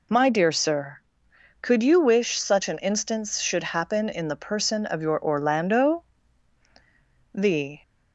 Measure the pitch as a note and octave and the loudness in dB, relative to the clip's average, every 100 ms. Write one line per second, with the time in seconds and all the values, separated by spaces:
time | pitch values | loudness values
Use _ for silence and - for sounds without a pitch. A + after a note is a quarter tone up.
0 | _ A#3 C4 A3 E3+ D3+ - D3 C#3 C#3+ | _ 2 4 4 2 2 0 -2 -4 -16
1 | _ _ _ _ _ _ - A#3+ B3 F4 | _ _ _ _ _ _ 0 2 6 4
2 | C4+ A#3 A#3+ - - G3 - D#3+ F#3+ G#3 | 6 2 2 -6 0 0 0 -4 -2 -4
3 | - A3 G#3 - - F3 E3 E3+ E3 G#3+ | -4 -6 -4 -6 -2 -4 -2 -4 -2 -4
4 | G#3+ F3 D#3+ C#3+ - G#3 - G#3+ G#3+ D#3+ | -4 -4 -6 -6 -6 -4 -2 -4 -4 -4
5 | D#3 D#3 - C#3+ D3 D#3 F3+ A3+ C#4 E4+ | -2 -2 -2 -2 0 -2 0 2 2 0
6 | _ _ _ _ _ _ _ - _ _ | _ _ _ _ _ _ _ -20 _ _
7 | _ _ _ - G3+ D#3 C#3 D3 _ _ | _ _ _ -2 0 0 -4 -12 _ _
8 | _ | _